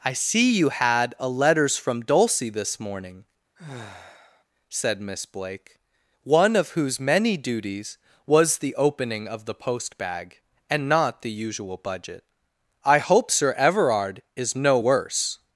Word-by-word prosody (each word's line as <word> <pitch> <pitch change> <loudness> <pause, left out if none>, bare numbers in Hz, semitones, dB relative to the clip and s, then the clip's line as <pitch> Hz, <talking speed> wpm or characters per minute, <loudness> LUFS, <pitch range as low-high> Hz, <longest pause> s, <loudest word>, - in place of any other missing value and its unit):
I 130 - -2
see 235 - +3
you 160 -6 +3
had 120 -2 +1
a 130 - -4
letters 145 +2 +3
from 120 -2 -4
Dulcie 125 - +3
this 105 -2 -5
morning,' 95 -2 -12 1.4
said 105 -1 -3
Miss 100 -2 -8
Blake, 95 0 -13 0.4
one 170 - +4
of 185 -5 +2
whose 135 -7 -2
many 190 +10 +2
duties 110 - -7 0.3
was 155 +3 +5
the 140 -2 -6
opening 130 -7 -2
of 110 -1 -11
the - - -7
post 125 -1 -7
bag,' 90 0 -9 0.3
and 145 -2 -1
not 155 0 +2
the 120 - -7
usual 105 -3 -8
budget. 95 -2 -10 0.6
I - - +6
hope - - +3
Sir - - +3
Everard 100 -3 +1
is 125 -3 -3
no 135 -1 +3
worse.' 120 - 0
125 Hz, 145 wpm, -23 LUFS, 105-145 Hz, 1.4 s, I